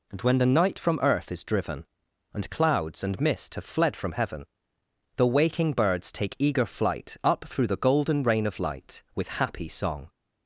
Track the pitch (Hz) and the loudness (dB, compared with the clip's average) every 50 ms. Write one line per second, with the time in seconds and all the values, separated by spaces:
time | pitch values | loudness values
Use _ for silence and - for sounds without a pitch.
0 | _ _ - 95 - 123 127 127 127 127 131 156 180 196 - - - 170 165 143 | _ _ -10 -2 2 2 4 4 4 4 6 4 4 2 0 0 0 0 0 2
1 | - 143 117 87 - - 92 - - - 110 101 - - 76 69 - _ _ _ | 2 2 2 2 0 -6 -6 -6 -2 0 0 0 0 -2 -6 -8 -8 _ _ _
2 | _ _ _ _ _ _ - 104 101 - - - 160 160 139 98 80 80 - - | _ _ _ _ _ _ -6 -6 -6 -6 -2 0 2 2 2 0 0 -2 -6 -4
3 | - 98 98 98 143 156 123 - - - - - - - - 156 165 151 110 - | -4 -4 -2 0 0 0 0 0 -4 -4 -4 -8 -10 -4 0 0 0 0 0 -4
4 | - 92 85 123 113 - 90 73 71 _ _ _ _ _ _ _ _ _ _ _ | -6 -4 -2 -2 -4 -4 -4 -12 -12 _ _ _ _ _ _ _ _ _ _ _
5 | _ _ _ - 127 123 120 139 156 165 - - 165 160 143 - 107 98 90 90 | _ _ _ 2 2 4 4 4 2 2 2 2 0 2 2 2 2 2 2 0
6 | - - - - 107 98 - _ 143 147 135 135 117 - - - 110 95 82 62 | -2 -4 -2 -2 -4 -4 0 _ 0 2 2 2 0 -2 0 0 0 0 0 -2
7 | - - - - - 143 170 - - - - - 127 90 101 - - 131 135 147 | -8 -14 -14 0 0 0 0 0 -4 -8 -2 -2 0 0 0 2 2 4 4 4
8 | 143 156 151 147 131 120 113 110 107 107 - - 90 78 71 67 _ - - - | 2 2 0 2 2 2 2 2 0 -2 -2 -2 -4 -4 -4 -6 _ -12 -12 -12
9 | _ _ _ - 90 - - - 139 - - - - - - - 101 87 76 73 | _ _ _ -6 -4 -4 -2 -2 -2 -2 -2 -8 -6 -4 -4 -2 -2 -2 -4 -4
10 | 65 - _ _ _ _ _ _ _ | -10 -16 _ _ _ _ _ _ _